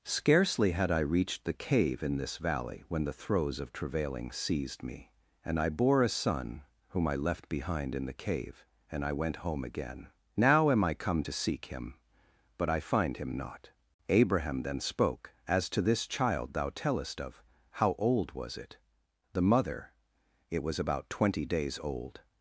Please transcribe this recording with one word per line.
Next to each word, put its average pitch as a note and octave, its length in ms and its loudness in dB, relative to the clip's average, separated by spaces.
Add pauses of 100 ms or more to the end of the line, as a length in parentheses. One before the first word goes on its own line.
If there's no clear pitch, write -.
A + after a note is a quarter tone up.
Scarcely D3 680 4
had F2 180 2
I E2 100 4
reached E2+ 460 2
the E2 80 0
cave D#2+ 480 0
in C#2+ 160 0
this C2+ 200 -4
valley C2+ 500 -4
when D#2+ 180 0
the C#2+ 80 -4
throes D2+ 460 0
of C2+ 120 -6
travailing C2+ 600 -4
seized - 500 -2
me, C2+ 300 -10 (340)
and D#2+ 140 0
I D#2+ 100 2
bore B2+ 320 4
a A#2+ 80 4
son, C2+ 540 -2 (260)
whom F2 180 2
I D2 80 2
left D#2 320 -2
behind C#2+ 460 -2
in C2+ 140 -2
the C2 60 -8
cave, - 520 -6 (260)
and D2 140 -4
I C#2+ 80 -2
went D#2 340 -4
home D2+ 160 -2
again. B1+ 440 -8 (300)
Now D3 320 6
am A2 140 6
I E2 100 2
come D#2+ 280 0
to - 100 -6
seek - 340 -4
him, B1 320 -10 (580)
but E2 120 0
I D#2+ 120 0
find E2 360 0
him C2 200 -6
not." - 340 -10 (380)
Abraham E2+ 540 4
then C#2 160 -2
spoke, - 540 -2 (160)
"As F2+ 220 2
to G2+ 120 0
this A2 240 2
child C#2+ 460 -2
thou C#2+ 160 -2
tellest E2+ 520 -4
of, C2 220 -10 (300)
how G#2 260 2
old A2 340 0
was A#1+ 240 -8
it?" - 200 -14 (560)
The F2+ 100 2
mother: F#2+ 520 2 (540)
"It D#2+ 140 -2
was D#2 160 -2
about D2+ 320 -2
twenty G2 340 0
days D#2 340 -2
old C2+ 420 -6 (200)